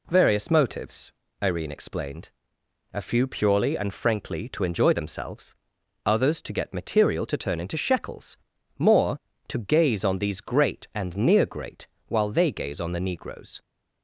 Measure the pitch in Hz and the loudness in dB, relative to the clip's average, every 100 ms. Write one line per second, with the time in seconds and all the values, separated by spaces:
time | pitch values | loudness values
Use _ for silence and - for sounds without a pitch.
0 | - 180 139 104 - 160 131 - 65 - | 2 4 6 4 2 2 2 -2 -8 -10
1 | - _ _ _ 101 85 78 - - 90 | -12 _ _ _ 0 0 -4 -6 -6 -4
2 | 71 73 - _ _ _ _ _ _ 101 | -6 -8 -14 _ _ _ _ _ _ -10
3 | - 120 131 - 104 101 127 156 104 - | -2 0 0 0 2 4 2 -2 -4 0
4 | 120 107 - 82 82 - 90 85 143 120 | 0 0 -4 -8 -6 -2 -2 4 2 2
5 | 76 - 62 107 - - _ _ _ _ | -2 -6 -8 -10 -16 -20 _ _ _ _
6 | - 110 131 160 - 98 85 92 - 208 | 0 2 2 0 -2 -4 -4 -6 0 4
7 | 180 80 92 - - 85 90 160 - 262 | 4 2 -2 -2 -2 -2 -4 -6 -2 -2
8 | - - - - _ _ _ _ 180 196 | -2 -10 -10 -12 _ _ _ _ 4 4
9 | 90 135 _ _ - 127 104 151 156 107 | 4 -2 _ _ -8 -8 2 4 4 2
10 | 101 95 104 95 - 127 143 67 - 107 | 0 0 0 -2 -2 0 0 -2 -8 -6
11 | 92 92 123 202 110 76 65 - - _ | -4 0 4 4 2 -4 -10 -12 -20 _
12 | _ 113 107 120 175 98 71 78 87 87 | _ -2 0 2 0 0 -6 -4 -2 -2
13 | 92 87 - 50 - - _ _ _ _ | -2 -4 -8 -12 -14 -16 _ _ _ _